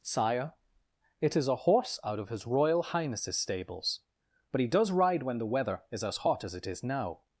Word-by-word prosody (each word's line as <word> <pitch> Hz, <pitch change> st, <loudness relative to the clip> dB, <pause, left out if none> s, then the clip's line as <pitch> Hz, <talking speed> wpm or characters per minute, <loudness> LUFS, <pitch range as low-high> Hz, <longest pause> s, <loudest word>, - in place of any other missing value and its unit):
"Sire, 125 Hz, +7 st, 0 dB, 0.7 s
it 155 Hz, +1 st, +1 dB
is 155 Hz, -5 st, +3 dB
a 130 Hz, -, +3 dB
horse 225 Hz, -, +3 dB
out 105 Hz, 0 st, -3 dB
of 105 Hz, 0 st, -7 dB
his 115 Hz, -2 st, -7 dB
royal 155 Hz, +7 st, +4 dB
highness's 130 Hz, -, -2 dB
stables; 90 Hz, 0 st, -2 dB, 0.5 s
but 135 Hz, -, +1 dB
he 125 Hz, -, +2 dB
does 200 Hz, -, +4 dB
ride 180 Hz, -4 st, +4 dB
when 130 Hz, -2 st, -2 dB
the 115 Hz, -, -3 dB
weather 130 Hz, +4 st, -1 dB
is -, -, -5 dB
as -, -, -2 dB
hot -, -, +1 dB
as -, -, -7 dB
it 90 Hz, -, -9 dB
is 95 Hz, +3 st, -7 dB
now." 125 Hz, -9 st, -3 dB
130 Hz, 205 wpm, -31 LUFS, 110-160 Hz, 0.7 s, royal